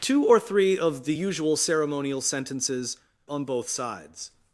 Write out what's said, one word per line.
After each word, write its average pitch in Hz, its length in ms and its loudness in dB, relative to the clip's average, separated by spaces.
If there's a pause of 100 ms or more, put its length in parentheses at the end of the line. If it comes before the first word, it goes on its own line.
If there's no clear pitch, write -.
Two 277 240 2
or 220 140 8
three 190 400 2
of 147 260 -2
the 151 80 0
usual 156 460 0
ceremonial 143 640 -2
sentences 131 760 -4 (320)
on 143 140 -4
both 123 260 -4
sides. 98 640 -10 (220)